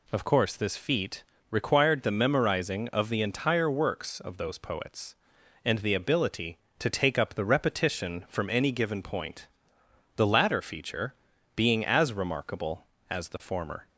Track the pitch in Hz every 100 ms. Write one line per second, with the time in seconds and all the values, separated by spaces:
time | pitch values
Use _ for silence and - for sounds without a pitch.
0 | _ 104 - 143 98 - 101 - - 123
1 | 95 - _ _ _ 110 - 143 151 151
2 | 120 104 127 143 113 92 92 98 117 107
3 | 107 113 107 - 156 170 160 139 147 -
4 | - - - 92 82 - - 82 - -
5 | - - _ _ _ _ 117 110 104 95
6 | 90 170 123 - 82 - _ _ 120 -
7 | 139 123 110 - 101 147 160 - 156 -
8 | 90 87 - - 98 120 139 120 107 104
9 | - 98 78 - - _ _ _ _ _
10 | _ - 107 110 202 113 - 80 - -
11 | 120 _ _ _ _ - 117 113 98 127
12 | 156 101 90 76 - 95 80 78 _ _
13 | _ 92 87 - - 95 80 - -